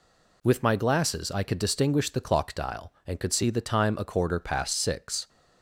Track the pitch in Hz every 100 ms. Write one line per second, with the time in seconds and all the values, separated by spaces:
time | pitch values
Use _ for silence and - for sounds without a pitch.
0 | _ _ _ _ 117 123 117 107 113 151
1 | 160 82 87 98 98 90 104 - 139 143
2 | - 127 - 80 - - 65 - - _
3 | - 92 90 - 117 113 - 110 107 104
4 | 101 95 85 85 - 69 67 - - -
5 | - - - _ _ _